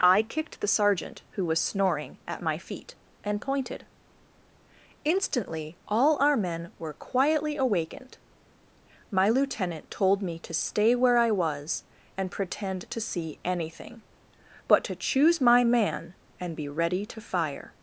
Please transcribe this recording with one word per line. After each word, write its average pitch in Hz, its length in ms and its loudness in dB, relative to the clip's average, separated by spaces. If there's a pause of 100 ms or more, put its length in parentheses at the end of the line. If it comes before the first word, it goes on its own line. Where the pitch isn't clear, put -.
"I 185 200 6
kicked - 380 -6
the 208 60 -2
sergeant 202 540 0 (100)
who 185 140 -2
was 160 160 0
snoring 156 640 -2
at - 140 -6
my 160 160 -2
feet - 380 -10 (280)
and 208 160 -2
pointed. 269 460 -4 (1200)
Instantly 185 720 -2 (100)
all 269 340 4
our 294 140 4
men 170 440 -2
were 160 140 -6
quietly 302 640 0
awakened. 208 640 -2 (920)
My 190 180 4
lieutenant 226 640 0
told 196 320 2
me 170 160 -4
to - 140 -10
stay 220 420 2
where 247 220 4
I 233 160 2
was 156 500 -2 (340)
and 185 140 -2
pretend 190 600 -4
to 226 100 -4
see 165 420 -6
anything; 180 600 -4 (680)
but - 160 6
to 190 100 -4
choose 302 460 2
my 240 240 6
man 208 500 0 (240)
and 175 160 -4
be 147 140 -4
ready 170 380 0
to - 140 -12
fire. 160 640 -4